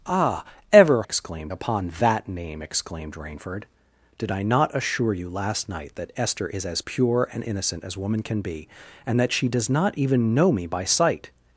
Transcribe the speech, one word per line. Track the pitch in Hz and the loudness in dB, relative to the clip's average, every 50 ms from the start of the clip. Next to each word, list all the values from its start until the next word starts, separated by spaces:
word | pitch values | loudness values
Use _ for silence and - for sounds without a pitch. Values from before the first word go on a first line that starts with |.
| _ | _
"Ah! | - 180 190 170 127 92 80 - - - - _ _ - | -2 0 2 2 2 0 -4 -8 -14 -20 -20 _ _ 10
ever | 208 185 139 139 113 | 10 10 10 6 2
exclaimed | 101 - - - - - 85 80 78 78 | 2 -2 -6 -8 -6 -8 -10 -10 -8 -8
upon | 90 - - - 113 101 95 85 80 82 | -8 -6 -4 -4 -2 -2 -2 -4 -2 2
that | 120 113 110 107 - | 2 4 4 2 -2
name!" | - 92 87 85 80 78 78 | -8 -10 -8 -8 -10 -10 -12
exclaimed | 76 - - - - - 87 82 78 78 76 | -12 -6 -6 -6 -6 -6 -10 -10 -10 -10 -12
Rainford. | 80 78 76 76 76 - 95 90 104 - _ _ _ _ _ _ _ _ _ _ | -12 -12 -12 -12 -12 -10 -10 -10 -10 -10 _ _ _ _ _ _ _ _ _ _
"Did | - 117 104 | -8 -4 -2
I | 95 98 | -2 -2
not | 101 107 120 131 156 - - | 2 2 4 4 2 2 0
assure | 135 - - - - 120 113 | -4 -4 -2 -2 0 0 0
you | 101 90 90 90 | 0 -2 -4 -6
last | 87 98 98 104 104 - - - | -6 -4 -4 -2 -4 -4 -6 -6
night | 92 80 76 - _ | -8 -10 -10 -10 _
that | - 87 - - | -10 -10 -8 -4
Esther | - 120 110 - - 101 - | -4 -4 -4 -2 -4 -6 -6
is | - 98 92 | -4 -6 -6
as | 90 82 - | -4 -6 -6
pure | - - - - 127 120 120 123 123 - | -8 -6 0 0 2 2 2 2 0 -2
and | - 113 - | -4 -8 -6
innocent | 113 104 98 95 - 85 82 - | -4 -4 -4 -4 -4 -6 -6 -10
as | 95 90 95 | -10 -8 -6
woman | 95 101 110 110 | -2 -2 -2 -2
can | 110 - 107 107 | -2 -2 -4 -4
be, | 92 98 82 78 76 _ - - - - - - - | -4 -4 -8 -8 -12 _ -20 -20 -20 -20 -20 -12 -6
and | - 113 120 | 0 2 2
that | 123 123 | 2 2
she | - - - 123 | 0 -2 0 0
does | 120 123 117 - | 0 0 0 2
not | 131 147 180 208 - - | 0 2 2 0 0 0
even | 135 135 135 123 117 110 110 | 0 2 2 2 4 4 4
know | 135 170 190 | 4 4 4
me | 143 95 87 | 4 2 -2
by | 82 85 87 95 | -4 -4 -4 -2
sight? | - - - 170 160 104 - - - _ _ _ _ _ | -2 2 2 4 2 2 -2 -8 -20 _ _ _ _ _